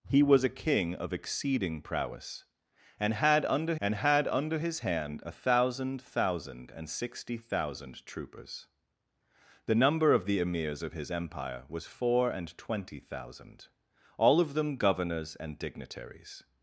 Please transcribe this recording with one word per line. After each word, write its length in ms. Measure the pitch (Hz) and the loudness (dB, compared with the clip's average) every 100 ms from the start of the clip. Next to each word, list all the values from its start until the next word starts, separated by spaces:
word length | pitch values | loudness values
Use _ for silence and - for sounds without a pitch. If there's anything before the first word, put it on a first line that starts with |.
| - | 4
He 160 | 143 | 4
was 200 | 143 135 | 8 8
a 60 | 123 | 6
King 460 | - 156 123 85 | 0 0 2 2
of 180 | 85 87 | -2 -4
exceeding 680 | 90 - - 143 131 92 78 | -4 -6 -4 0 0 0 -2
prowess 640 | - 80 65 60 - - _ _ _ _ _ _ | -2 -2 -2 -6 -12 -16 _ _ _ _ _ _
and 140 | 104 | -2
had 320 | 110 151 151 | 2 4 4
under 300 | - 151 160 156 | 2 0 0 -2
and 140 | 202 | -2
had 340 | 208 147 147 143 | 0 2 2 2
under 320 | 123 156 156 | 0 0 -2
his 220 | 165 160 | -4 -4
hand 420 | 107 82 76 73 82 | -2 -2 -2 -6 -10
a 60 | |
thousand 680 | - 127 123 127 123 131 135 | -4 2 4 2 0 -6 -6
thousand 720 | - 120 101 87 69 62 62 | -4 0 0 0 -6 -12 -14
and 160 | - 78 | -12 -10
sixty 480 | - 120 - - 117 | -6 -6 -6 -8 -10
thousand 680 | - 95 76 69 65 64 - | -4 -2 -2 -6 -12 -14 -12
troopers. 640 | - 71 55 60 - - _ _ _ _ _ _ _ - - - | -10 -10 -12 -16 -16 -18 _ _ _ _ _ _ _ -20 -12 2
The 100 | 113 | 4
number 360 | 135 160 156 | 6 6 6
of 140 | 123 95 | 4 4
the 140 | 98 | 2
Emirs 420 | 90 87 78 73 | 2 0 -2 -4
of 100 | 80 | -6
his 180 | 82 73 | -6 -4
Empire 540 | 87 82 73 65 64 67 | -4 -4 -6 -6 -8 -8
was 180 | 82 - | -8 -8
four 440 | - 123 123 123 | -4 2 4 2
and 260 | 95 85 - | -2 -8 -10
twenty 420 | - 107 92 71 | -6 -4 -4 -14
thousand, 680 | _ 69 62 - - 53 - _ _ _ _ - | _ -10 -10 -14 -20 -20 -20 _ _ _ _ 4
all 220 | 117 156 | 6 6
of 140 | 156 | 2
them 220 | 143 151 135 | 0 -2 2
Governors 600 | 101 90 87 82 78 - | 2 2 0 -2 -6 -8
and 220 | 80 76 | -8 -6
Dignitaries. 840 | 78 71 64 - 60 - - - _ _ | -8 -8 -12 -12 -12 -14 -18 -18 _ _